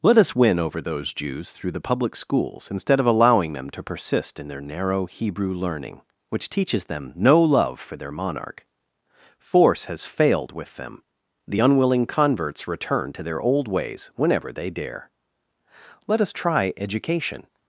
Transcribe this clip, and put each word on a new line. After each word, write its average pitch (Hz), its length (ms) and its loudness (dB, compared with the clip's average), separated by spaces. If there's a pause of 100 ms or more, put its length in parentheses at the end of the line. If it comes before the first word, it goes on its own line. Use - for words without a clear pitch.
Let 214 140 8
us 202 180 6
win 113 220 6
over 82 240 -2
those 73 320 -2
Jews 71 380 -6
through 90 220 -6
the - 140 -8
public 123 280 0
schools, 80 560 -4
instead 135 280 2
of 131 60 0
allowing 113 480 6
them 67 160 -8
to 87 140 -10
persist - 560 -4
in 71 80 -10
their 71 140 -10
narrow 92 440 -2
Hebrew 95 480 -4
learning, 80 480 -6 (280)
which - 200 -6
teaches 117 360 -2
them 71 300 -8
no 123 240 6
love 120 400 2
for - 160 -12
their 71 160 -10
monarch. 82 540 -8 (720)
Force 156 480 4
has 85 220 -10
failed 90 460 0
with 78 220 -10
them; 57 280 -12 (440)
the 101 140 0
unwilling 127 460 4
converts 104 600 -2
return 85 460 -4
to 80 120 -12
their 80 180 -4
old 135 260 0
ways 71 480 -4
whenever 110 380 0
they 87 160 -6
dare. 69 400 -10 (1000)
Let 220 140 2
us 196 100 0
try 135 460 0
education." 104 680 -4 (220)